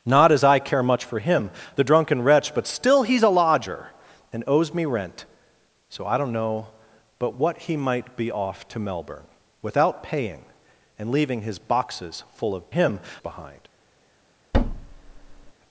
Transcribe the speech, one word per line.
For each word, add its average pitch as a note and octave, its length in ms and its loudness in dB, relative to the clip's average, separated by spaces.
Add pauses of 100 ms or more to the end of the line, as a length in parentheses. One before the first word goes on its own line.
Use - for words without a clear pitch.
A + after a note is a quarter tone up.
Not C#3+ 260 8
as C#3 120 4
I C#3 160 6
care C3+ 240 0
much B2 220 0
for A2+ 140 -6
him A#2 320 0 (240)
the C#3 80 2
drunken D3 380 4
wretch C#3 340 4
but A#2 120 -2
still C4+ 360 2
he's A3+ 200 2
a A3 60 6
lodger D#3 640 0 (420)
and A#2 140 -8
owes D3 260 2
me E3+ 120 -4
rent, G#2+ 400 -6 (640)
so - 160 -12
I G#2+ 120 -2
don't C3+ 160 -2
know A2 340 -4 (520)
but A2+ 160 -4
what D#3+ 240 -2
he D#3+ 180 -6
might B2+ 400 -4
be A2+ 140 -4
off G2 380 -6
to - 100 -10
Melbourne E2 480 -8 (340)
without C#3+ 420 0
paying, G#2 420 -8 (520)
and A2 140 -6
leaving C3 300 -2
his G#2 180 -8
boxes - 640 -4 (120)
full G2+ 200 -4
of - 160 -12
him B2 320 -2 (160)
behind. D2 420 -14 (2000)